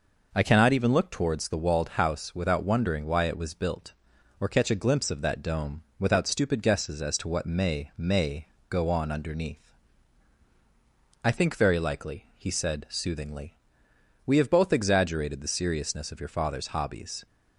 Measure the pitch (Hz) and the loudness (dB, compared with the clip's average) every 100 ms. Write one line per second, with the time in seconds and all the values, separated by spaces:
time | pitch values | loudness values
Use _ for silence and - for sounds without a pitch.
0 | _ _ _ 101 - 110 120 135 120 139 | _ _ _ -2 6 6 8 4 4 2
1 | - - 85 78 - 80 85 85 82 - | 0 -2 0 0 -4 -2 2 2 2 0
2 | 82 76 - 87 87 90 87 120 101 76 | 0 0 -8 -4 0 0 2 0 0 -2
3 | 76 85 85 82 80 - 90 - - _ | -2 0 0 -2 -8 -4 -4 -4 -12 _
4 | _ _ _ _ 101 131 120 104 113 139 | _ _ _ _ 0 0 2 0 0 0
5 | - 76 76 71 80 80 73 78 _ _ | -2 -2 -2 -2 -4 -2 -4 -8 _ _
6 | 98 98 - - 143 123 110 104 - 76 | 2 2 0 -2 -2 0 2 2 0 -6
7 | 73 - 85 82 82 85 95 73 76 - | -4 -4 -2 -2 0 0 0 0 -6 -6
8 | 85 98 76 73 - _ _ 90 82 85 | 0 2 2 -4 -12 _ _ -2 2 0
9 | 78 76 80 78 78 73 _ _ _ _ | 0 -4 -4 -6 -6 -8 _ _ _ _
10 | _ _ _ _ _ _ _ _ _ _ | _ _ _ _ _ _ _ _ _ _
11 | _ _ 117 - 175 - 101 85 78 71 | _ _ -2 2 0 4 4 4 0 -4
12 | 78 76 _ _ 98 - 85 76 - - | -8 -10 _ _ -6 -2 -2 -4 -6 -6
13 | 90 78 76 73 73 _ _ _ _ _ | -4 -4 -6 -10 -12 _ _ _ _ _
14 | _ _ - 147 135 175 185 143 98 95 | _ _ 2 2 4 4 4 2 4 4
15 | 87 80 73 71 73 - 90 78 71 76 | 4 -2 -4 -6 -6 -4 -2 -2 -4 -8
16 | 76 - 73 - 78 69 - 80 71 60 | -10 -10 -8 -4 -4 -4 -6 -4 -4 -8
17 | - - - _ _ | -12 -14 -16 _ _